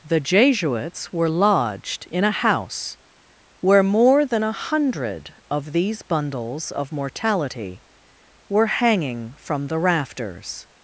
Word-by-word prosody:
The 160 +1 +1
Jesuits 175 - +2
were 165 -1 +1
lodged 165 - 0
in 180 +4 -1
a 210 - +4
house 210 - -1 0.6
where 195 +1 +6
more 240 +9 +5
than 235 -6 -1
a 220 0 -1
hundred 145 - -3 0.2
of 145 +1 -4
these 195 +6 -1
bundles 145 -3 -4
of 140 -1 -5
mortality 140 - -4 0.7
were 215 +3 +2
hanging 135 - 0
from 145 -2 -5
the 160 +3 -3
rafters. 140 - -3
165 Hz, 120 wpm, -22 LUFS, 135-210 Hz, 0.7 s, where